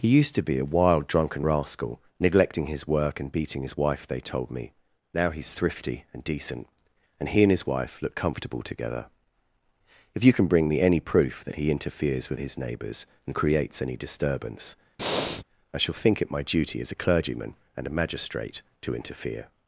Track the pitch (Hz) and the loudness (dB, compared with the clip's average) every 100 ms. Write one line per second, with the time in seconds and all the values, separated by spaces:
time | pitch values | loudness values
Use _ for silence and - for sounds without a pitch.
0 | 113 143 143 - 82 65 69 82 90 82 | 6 6 6 0 0 -2 2 4 6 4
1 | 73 85 80 69 78 76 69 - 60 60 | 4 2 2 0 0 0 0 -4 -6 -10
2 | _ _ 90 95 90 - 71 73 76 76 | _ _ 4 6 4 0 -4 -6 0 0
3 | 73 - 69 80 76 69 67 - 73 69 | 0 -2 -4 -4 -4 -4 -6 -2 -2 -2
4 | - 64 - 65 62 62 55 _ _ _ | -6 -8 -4 -6 -4 -8 -10 _ _ _
5 | _ 85 87 78 73 - 85 - - 62 | _ -2 -2 -2 -6 -2 -2 -2 -6 -8
6 | _ 62 71 76 - 60 - _ _ _ | _ -12 -6 -4 -4 -6 -12 _ _ _
7 | _ _ 73 104 104 92 - 65 64 - | _ _ 0 6 6 6 0 -2 -4 -6
8 | 71 - 90 65 - 60 - - 58 60 | -8 -2 -2 -4 -8 -8 -8 -8 -6 -6
9 | 58 _ _ _ _ _ _ _ _ _ | -10 _ _ _ _ _ _ _ _ _
10 | _ - 127 120 90 85 78 73 90 85 | _ 6 6 6 4 6 4 4 4 4
11 | - 95 67 - - - 73 73 71 - | 4 2 2 -2 -12 -2 0 0 -2 -2
12 | 73 65 - 64 69 - 64 58 55 55 | -2 -2 -4 -6 -6 -6 -8 -8 -6 -6
13 | - _ - - 76 76 69 - 65 62 | -8 _ -8 -2 2 2 0 -4 -4 -6
14 | - - 73 65 57 53 - - _ - | -4 -2 0 -2 -6 -6 -6 -8 _ -6
15 | - - - - - _ _ 73 - - | -2 -2 -2 -6 -12 _ _ -2 -2 2
16 | 113 104 - 73 73 82 73 58 62 - | 2 2 -2 -4 0 0 0 -4 -8 -4
17 | - 85 76 58 53 - _ - 65 78 | 2 2 2 -6 -8 -14 _ -10 -4 -2
18 | 80 76 - - 55 - _ _ - 58 | -2 -4 -6 -6 -6 -10 _ _ -6 -6
19 | - - 60 55 - _ | -6 -8 -8 -8 -12 _